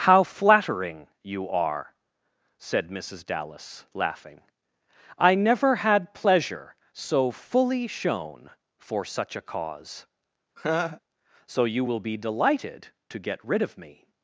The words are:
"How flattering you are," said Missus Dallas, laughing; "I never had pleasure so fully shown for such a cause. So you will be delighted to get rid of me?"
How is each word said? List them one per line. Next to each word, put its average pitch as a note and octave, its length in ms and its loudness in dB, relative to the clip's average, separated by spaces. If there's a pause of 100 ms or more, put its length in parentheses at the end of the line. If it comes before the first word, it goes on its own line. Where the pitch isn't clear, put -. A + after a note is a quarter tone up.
"How F#3 140 8
flattering D3+ 800 2 (160)
you G2 260 -6
are," D#2+ 460 -2 (640)
said F#2 320 -2
Missus F#2+ 340 -10
Dallas, D#2 720 -10
laughing; D#2+ 480 -6 (800)
"I F#3 160 6
never A3+ 500 2
had G#3 300 2
pleasure D3 600 2 (180)
so C3 400 0
fully B3 560 0
shown D#2 640 -4 (260)
for G2+ 280 -4
such - 300 -6
a G#2 60 -6
cause. D#2+ 680 -10 (1400)
So - 160 0
you A#2+ 220 0
will A#2+ 160 -2
be A2 180 -6
delighted A2 680 -2 (220)
to G2 160 -10
get G2+ 200 -6
rid F#3+ 160 0
of C#3+ 160 -6
me?" D#2 300 -20 (160)